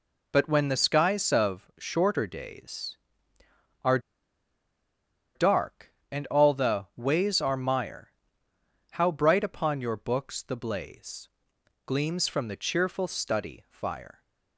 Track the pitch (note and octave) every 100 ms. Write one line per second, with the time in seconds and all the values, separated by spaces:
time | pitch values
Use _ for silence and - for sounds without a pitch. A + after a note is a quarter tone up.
0 | _ _ _ C#3+ C#3 D3+ C#3+ C3 - D#3
1 | F3 G3+ - B2 G#2 F#2 _ _ - E3
2 | F#3+ F3 G2+ D#2 B1+ - - - - -
3 | _ _ _ _ _ _ _ _ C3 C3
4 | - _ _ _ _ _ _ _ _ _
5 | _ _ _ _ A3 F3 - _ - _
6 | _ C#3+ C#3+ D3 D3 C3+ B2 G#2 G2 -
7 | B2 D#3+ G3+ G3 C#3+ C3+ C3 C3 F#2 -
8 | - _ _ _ _ _ _ _ _ -
9 | F3+ D3+ D3+ F#3+ G3+ - D#3 C#3+ A#2+ G#2+
10 | - B2+ - - - B2 A#2 G2+ - -
11 | - - - _ _ _ _ _ - C3+
12 | D3+ F3 - D3 A#2 G2 - E3+ F3+ -
13 | F#3 - - G#2+ E2 B1+ _ _ G2 D2
14 | A#1 - _ _ _